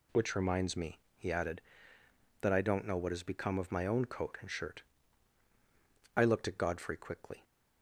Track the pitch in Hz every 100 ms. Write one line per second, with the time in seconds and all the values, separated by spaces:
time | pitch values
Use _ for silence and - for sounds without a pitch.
0 | _ 117 110 98 95 90 92 90 82 -
1 | _ _ 90 85 82 82 - - - -
2 | _ _ _ _ 104 95 101 98 - 90
3 | 87 87 87 92 101 95 92 90 92 117
4 | 120 - 80 - 95 - 78 - _ _
5 | _ _ _ _ _ _ _ _ _ _
6 | - - 117 113 - - 87 87 - 80
7 | - - - - _ _ _ _